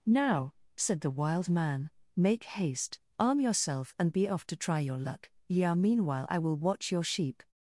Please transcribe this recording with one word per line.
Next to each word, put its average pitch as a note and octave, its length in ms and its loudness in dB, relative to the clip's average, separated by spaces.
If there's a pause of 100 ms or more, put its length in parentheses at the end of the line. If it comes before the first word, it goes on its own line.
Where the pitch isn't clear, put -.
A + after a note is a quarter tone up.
"Now," A3 480 2 (220)
said E3+ 260 -2
the C#3+ 100 0
wild D#3 380 0
man, D#3 400 0 (260)
"make G3 280 2
haste; - 560 -4 (200)
arm C4 200 2
yourself D#3+ 600 -2
and E3+ 120 2
be F#3+ 160 0
off G3 200 -4
to - 80 -6
try D#3+ 240 -2
your C3+ 180 -2
luck; - 320 -8 (180)
yeah F3+ 280 2
meanwhile, F3 520 2
I F3+ 100 -2
will D#3+ 180 0
watch F3+ 340 -2
your F3 140 0
sheep." C#3+ 400 -4 (200)